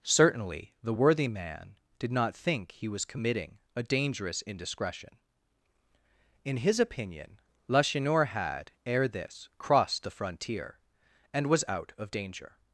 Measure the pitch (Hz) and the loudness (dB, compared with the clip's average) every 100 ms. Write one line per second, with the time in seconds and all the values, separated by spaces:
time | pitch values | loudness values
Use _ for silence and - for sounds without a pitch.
0 | - - 160 120 95 78 - _ 113 110 | 2 6 6 6 -6 -8 -10 _ -4 4
1 | 139 156 135 101 85 78 92 101 _ _ | 4 4 0 -2 -6 -8 -14 -20 _ _
2 | 120 123 113 - - 143 90 - 110 101 | -2 0 0 -2 -2 -2 -4 -8 -6 -6
3 | - 117 113 113 78 - _ 120 117 135 | -6 -2 -2 -2 -4 -14 _ -8 0 0
4 | 143 131 92 - - 95 87 - 95 - | 0 -2 -6 -6 -8 -10 -10 -4 -6 -6
5 | - - _ _ _ _ _ _ _ _ | -18 -20 _ _ _ _ _ _ _ _
6 | _ _ _ _ 139 131 151 220 226 - | _ _ _ _ -6 0 2 4 2 0
7 | 101 78 - - _ _ - 131 147 143 | -8 -8 -14 -18 _ _ 2 4 4 0
8 | 139 160 139 113 87 69 - _ 120 123 | 2 4 2 0 -4 -4 -10 _ -2 2
9 | 135 104 82 - - _ - 139 104 - | 2 -2 -10 -14 -20 _ 4 4 6 -2
10 | 98 - 98 87 - 104 62 - _ _ | -8 -6 -6 -6 -6 -6 -6 -14 _ _
11 | _ _ _ 143 143 160 - 95 - - | _ _ _ -4 2 2 2 -4 -6 -10
12 | 107 107 98 - - _ _ | -6 -6 -6 -12 -16 _ _